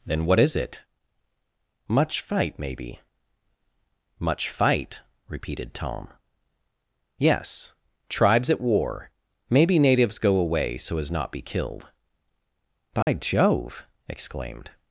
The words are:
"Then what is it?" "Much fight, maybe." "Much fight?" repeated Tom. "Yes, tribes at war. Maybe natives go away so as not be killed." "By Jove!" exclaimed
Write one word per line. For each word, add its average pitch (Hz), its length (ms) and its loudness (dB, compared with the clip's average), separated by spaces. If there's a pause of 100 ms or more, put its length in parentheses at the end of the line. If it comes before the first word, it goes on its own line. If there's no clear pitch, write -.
"Then 80 200 0
what 92 140 4
is 147 160 4
it?" - 260 -6 (1040)
"Much 135 340 0
fight, 143 360 -4
maybe." 64 440 -8 (1200)
"Much 82 300 -2
fight?" 104 520 -2 (260)
repeated 73 460 -10
Tom. 57 360 -8 (1080)
"Yes, - 560 0 (360)
tribes 120 400 4
at 160 120 2
war. 76 500 0 (380)
Maybe 165 300 6
natives 127 380 4
go 98 200 4
away 78 400 0
so - 200 -2
as 76 140 -2
not 78 200 -4
be 67 100 -10
killed." 55 500 -8 (1000)
"By 110 200 0
Jove!" 95 720 0 (220)
exclaimed 60 640 -8 (180)